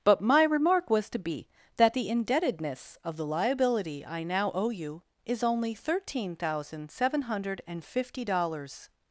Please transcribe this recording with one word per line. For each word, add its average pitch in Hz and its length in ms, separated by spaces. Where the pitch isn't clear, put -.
But 208 160
my 262 240
remark 311 460
was 214 220
to 220 80
be 165 280
that 226 200
the 240 160
indebtedness 233 920
of 165 140
the 156 100
liability 196 800
I 165 160
now 185 300
owe 214 180
you 165 320
is 233 180
only 233 320
thirteen 240 640
thousand 151 560
seven 262 320
hundred 196 420
and 170 180
fifty 247 400
dollars." 165 680